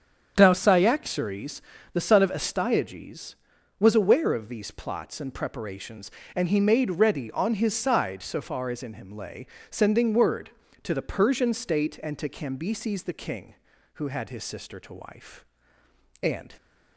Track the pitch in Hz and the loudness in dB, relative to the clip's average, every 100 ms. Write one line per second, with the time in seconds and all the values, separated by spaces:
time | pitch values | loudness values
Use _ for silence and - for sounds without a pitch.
0 | _ _ _ - 190 180 - 180 196 294 | _ _ _ 6 6 8 6 6 4 2
1 | - - 110 98 135 - - - - 175 | -4 -4 -4 -4 -8 -12 -18 -20 -6 -6
2 | - 208 196 151 - - 202 208 110 85 | 4 6 6 0 -4 -2 0 0 0 -10
3 | 87 120 - - _ _ _ _ 214 220 | -14 -14 -18 -20 _ _ _ _ 6 6
4 | 190 277 277 123 107 117 101 - - 87 | 6 4 4 -2 -4 -10 -10 -10 -8 -6
5 | 80 - 135 - 143 131 107 98 - 110 | -8 -8 -10 -6 -6 -6 -8 -8 -12 -14
6 | 98 - - 180 175 202 202 240 226 170 | -16 -20 -8 -2 2 4 4 4 2 4
7 | 220 151 113 - 196 202 220 - 277 214 | 4 2 -6 -4 -2 0 0 0 0 0
8 | 101 95 - 156 - 139 127 123 120 113 | 0 -6 -6 -6 -4 -6 -4 -6 -8 -12
9 | 95 104 95 - 123 - - - 208 214 | -14 -12 -12 -12 -16 -20 -16 0 2 4
10 | 233 214 202 95 80 _ _ _ - 135 | 2 4 2 0 -8 _ _ _ -4 -4
11 | - - 214 262 240 226 - 156 151 - | -4 2 2 2 0 -2 -2 0 0 -4
12 | 156 147 143 - 143 131 175 226 226 202 | -10 -6 -8 -6 -6 -4 -4 -4 -4 -4
13 | - - - 113 95 - _ _ _ - | -6 -8 -8 -8 -10 -20 _ _ _ -8
14 | 143 135 110 120 - 98 - 98 - 90 | -6 -4 -6 -8 -10 -10 -12 -16 -14 -14
15 | - - - - _ _ _ _ _ _ | -14 -18 -20 -20 _ _ _ _ _ _
16 | _ _ 170 104 - - _ _ _ | _ _ -2 -2 -10 -20 _ _ _